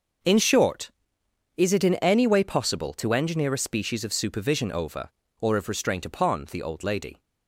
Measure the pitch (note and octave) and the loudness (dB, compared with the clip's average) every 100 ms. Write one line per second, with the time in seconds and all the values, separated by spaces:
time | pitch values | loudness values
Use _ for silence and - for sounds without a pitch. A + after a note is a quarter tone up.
0 | _ _ E3+ G#3+ - B3+ A2+ - - _ | _ _ 2 4 6 6 4 2 -16 _
1 | _ _ _ _ _ - F3+ G3 F#3 F3+ | _ _ _ _ _ -2 2 4 2 2
2 | F3 G#3+ B3 G3+ G3 D3 - E2+ D2+ - | 2 4 4 4 2 -2 -2 -4 -6 -4
3 | A2 A#2+ D#3+ D#3+ C#3 C3 - A2 G2 A2+ | -2 0 0 -2 -2 -2 -2 -4 -4 -4
4 | G#2+ - G#2+ G#2 G2+ D3+ G2+ F2 D#2 - | -4 -4 -4 -2 -2 -2 -2 -2 -4 -6
5 | - _ _ _ A2+ G#2+ - G2+ - F#2 | -12 _ _ _ 0 0 -2 -4 -2 -4
6 | E2+ - F3+ F#2 C#2 F#2 D#2+ D#2+ G2 G2+ | -6 -2 -2 -2 -6 -8 -8 -6 -4 -4
7 | C2 - _ _ | -6 -16 _ _